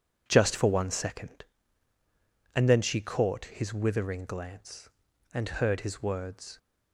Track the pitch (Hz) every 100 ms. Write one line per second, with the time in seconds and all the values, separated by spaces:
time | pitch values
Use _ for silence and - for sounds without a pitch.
0 | _ _ _ 123 107 - 110 95 92 -
1 | 101 - 95 - - _ _ _ _ _
2 | _ _ _ _ _ - 127 120 - 113
3 | 104 - 104 101 - - 104 107 110 107
4 | 95 92 92 92 90 98 - - - _
5 | _ _ _ 123 110 - 110 98 107 -
6 | 101 92 92 - - - _ _ _